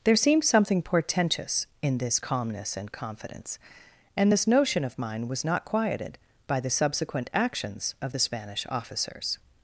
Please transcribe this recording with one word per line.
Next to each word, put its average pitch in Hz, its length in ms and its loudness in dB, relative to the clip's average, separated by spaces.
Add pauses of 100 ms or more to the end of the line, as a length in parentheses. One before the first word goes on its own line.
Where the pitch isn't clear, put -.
There 226 120 8
seemed 302 280 6
something 202 380 4
portentous - 840 0 (140)
in 135 180 2
this 120 200 0
calmness 113 580 -4
and 101 140 -6
confidence, - 680 -10 (580)
and 202 160 6
this 208 160 4
notion 240 380 4
of 127 140 -6
mine 113 300 -4
was 131 160 -4
not 165 220 -2
quieted 202 520 -2 (280)
by 135 140 0
the 127 100 -4
subsequent 143 640 -2
actions 180 680 -4
of 135 120 -4
the 135 80 -6
Spanish 104 500 -4
officers. - 680 -6 (260)